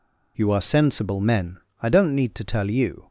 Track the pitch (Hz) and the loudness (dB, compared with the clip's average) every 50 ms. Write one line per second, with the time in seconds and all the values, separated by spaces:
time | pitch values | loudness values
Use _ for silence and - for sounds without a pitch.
0 | _ _ _ _ _ _ _ - 107 101 104 101 - - - 151 151 143 - - | _ _ _ _ _ _ _ -2 0 2 2 0 0 2 2 4 4 2 0 -2
1 | 113 95 98 98 101 113 120 104 90 85 92 - _ _ _ _ - 117 120 190 | -4 -4 -2 0 0 0 0 0 -2 -6 -10 -16 _ _ _ _ -2 2 2 4
2 | 202 156 139 139 131 117 - - 107 - - 110 98 98 107 127 127 90 - - | 4 2 0 0 -2 -2 -4 -8 -6 -4 -2 -2 -2 -2 0 -2 -2 -2 -4 -10
3 | - _ | -20 _